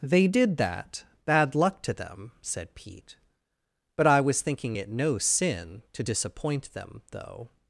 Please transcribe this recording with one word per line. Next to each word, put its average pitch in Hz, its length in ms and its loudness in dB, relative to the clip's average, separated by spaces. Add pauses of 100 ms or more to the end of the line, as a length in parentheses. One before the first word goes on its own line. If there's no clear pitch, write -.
"They 180 260 4
did 202 300 4
that, 92 480 -4 (200)
bad 151 280 4
luck 170 300 2
to 120 100 -4
them," 98 380 -10 (100)
said - 340 -8
Pete; - 420 -18 (800)
"but 156 120 4
I 143 120 8
was 135 220 2
thinking 127 360 -4
it 101 140 -6
no 123 300 -2
sin 95 640 -2 (100)
to 123 100 -8
disappoint 139 760 -4
them, 98 280 -12 (100)
though." 95 380 -12 (200)